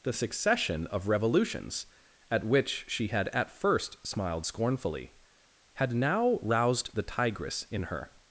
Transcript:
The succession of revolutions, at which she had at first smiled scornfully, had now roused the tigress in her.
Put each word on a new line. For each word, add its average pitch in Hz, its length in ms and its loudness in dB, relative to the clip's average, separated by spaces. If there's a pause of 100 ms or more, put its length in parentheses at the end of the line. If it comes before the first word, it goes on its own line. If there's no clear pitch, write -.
The 123 100 0
succession 101 720 0
of 95 200 -4
revolutions, 110 760 2 (460)
at 113 140 2
which 131 420 2
she - 220 -2
had 98 200 0
at - 220 -2
first - 560 -2
smiled 85 400 -2
scornfully, 107 680 -2 (640)
had 127 180 -2
now 190 480 2
roused 120 560 2
the 104 80 0
tigress 110 680 -2
in 98 140 -2
her. 71 320 -8 (140)